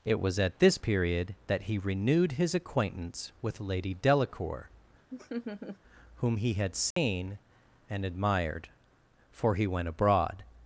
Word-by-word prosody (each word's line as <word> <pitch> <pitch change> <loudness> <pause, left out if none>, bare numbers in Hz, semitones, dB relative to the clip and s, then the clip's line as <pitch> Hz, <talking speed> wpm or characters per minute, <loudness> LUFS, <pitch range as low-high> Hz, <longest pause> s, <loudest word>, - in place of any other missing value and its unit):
It 110 -1 +1
was 95 -1 -1
at 95 -3 +1
this 190 -1 +8
period 90 -2 0
that 100 -1 0
he 105 +2 -3
renewed 110 - +2
his 175 +5 0
acquaintance 95 - -3
with 110 -1 -5
Lady 95 -1 -4
Delacour, 135 +7 +1 1.5
whom 115 -2 0
he 115 +2 0
had 95 -3 -2
seen 100 - 0 0.5
and 100 -2 -5
admired 95 -3 -1 0.6
for - - +1
he 105 +1 +1
went 90 -3 -2
abroad. 100 +2 +2
100 Hz, 130 wpm, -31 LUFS, 95-115 Hz, 1.5 s, this